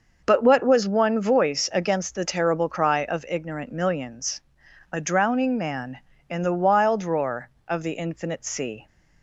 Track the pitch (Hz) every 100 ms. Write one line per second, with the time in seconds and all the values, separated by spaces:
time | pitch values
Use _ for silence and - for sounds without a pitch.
0 | _ _ - 214 233 269 240 254 202 208
1 | 220 220 202 254 156 143 - 185 175 190
2 | 180 - 180 180 170 165 165 - 156 147
3 | 147 165 - 170 160 151 143 160 185 160
4 | 123 117 - - _ _ - - _ 165
5 | 151 185 208 247 262 247 156 135 123 131
6 | _ _ _ 170 180 175 185 208 214 220
7 | 180 160 135 120 - _ - 170 160 156
8 | 170 156 170 165 - - 127 110 - _
9 | _ _